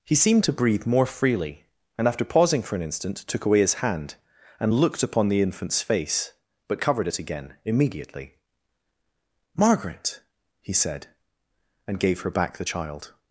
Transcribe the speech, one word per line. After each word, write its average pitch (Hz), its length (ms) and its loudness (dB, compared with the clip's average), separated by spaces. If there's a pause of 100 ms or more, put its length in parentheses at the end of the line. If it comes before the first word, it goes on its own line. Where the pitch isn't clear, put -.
He 156 100 2
seemed 220 300 4
to 147 80 2
breathe 113 340 0
more 127 180 4
freely; 95 600 -2 (320)
and 113 100 2
after 120 180 0
pausing 160 380 2
for - 120 -6
an 90 60 -2
instant, 82 360 -6
took - 280 -6
away 104 140 6
his 95 160 4
hand, 82 400 -4 (440)
and 110 140 2
looked 135 320 2
upon 110 240 2
the 101 140 2
infant's 92 400 -2
face. - 500 -4 (360)
But 101 140 -4
covered 147 260 0
it - 120 -4
again, 73 360 -10 (100)
immediately. 85 720 -2 (1200)
'Margaret!' 196 640 0 (400)
he - 120 -10
said; 76 360 -4 (800)
and 98 100 -4
gave 92 220 2
her 92 100 -6
back 87 280 -2
the 87 100 -6
child. 76 480 -8 (160)